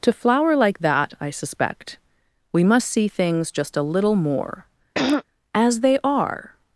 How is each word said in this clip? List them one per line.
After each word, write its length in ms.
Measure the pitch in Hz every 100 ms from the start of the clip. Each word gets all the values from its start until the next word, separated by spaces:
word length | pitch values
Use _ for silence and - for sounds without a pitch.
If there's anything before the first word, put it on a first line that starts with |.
To 120 | -
flower 420 | 220 240 254 320
like 240 | 294 214 196
that, 340 | 160 139 143 -
I 80 | 147
suspect, 680 | - 147 - 127 - - - _ _ _ _ _
we 120 | 165
must 240 | 185 240 -
see 180 | 233 214
things 440 | - 175 165 160
just 260 | - 147 156
a 60 |
little 320 | 147 175 208
more, 500 | 208 151 131 - - _ _ _ - 262 294 - _ _
as 260 | 208 233 233
they 180 | 262 269
are! 540 | 269 277 - - - _ _